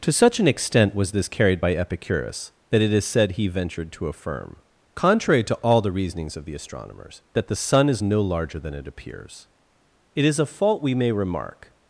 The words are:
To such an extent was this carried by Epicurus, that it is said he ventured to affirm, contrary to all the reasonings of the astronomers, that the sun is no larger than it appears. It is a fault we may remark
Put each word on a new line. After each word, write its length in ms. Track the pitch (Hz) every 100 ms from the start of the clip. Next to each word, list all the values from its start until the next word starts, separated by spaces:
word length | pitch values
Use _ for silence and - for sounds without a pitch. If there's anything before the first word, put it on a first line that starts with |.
To 100 | -
such 280 | - 240 233
an 80 | 175
extent 480 | - - 127 101
was 160 | 101 92
this 160 | 104 -
carried 340 | - 101 90
by 160 | 90 87
Epicurus, 760 | 90 87 - 85 58 - - _ _
that 100 | 113
it 140 | 107
is 100 | 107
said 280 | - 120 104
he 160 | 92 101
ventured 440 | 90 87 - 80
to 140 | - 80
affirm, 520 | - - 67 50 50 _ _ _ -
contrary 480 | 180 220 - 143
to 120 | 110 117
all 260 | 117 117
the 100 | 104
reasonings 460 | 92 92 85 78 80
of 80 | 73
the 80 |
astronomers, 680 | 71 - 64 50 50 - - _
that 140 | 117 -
the 80 |
sun 340 | 101 - 135 143
is 140 | 113
no 200 | 101 107
larger 380 | 101 85 80 80
than 140 | 76
it 160 | 71 67
appears. 580 | - - 50 - - - _ _ _ _ _ _
It 120 | - 147
is 120 | 151
a 80 | 143
fault 360 | - 202 214
we 120 | 143
may 180 | 127 120
remark 600 | 104 95 82 50 - - _